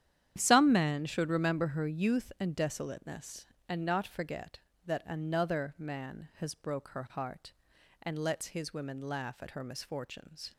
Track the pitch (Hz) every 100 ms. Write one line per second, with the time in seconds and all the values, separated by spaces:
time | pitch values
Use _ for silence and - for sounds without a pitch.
0 | _ _ _ - - 247 294 214 151 147
1 | 156 - 160 165 165 165 160 151 156 160
2 | 208 247 - - 185 151 156 - 147 -
3 | - 156 - - - _ - 175 165 180
4 | 202 - 160 - - - _ _ 175 156
5 | - 160 156 165 170 160 143 147 151 139
6 | 131 - 156 - 156 - - 143 - 131
7 | 131 - 127 - - _ _ _ _ _
8 | 165 156 160 156 - 170 151 156 139 135
9 | 135 143 127 131 - 143 127 127 - 147
10 | 123 - - 156 -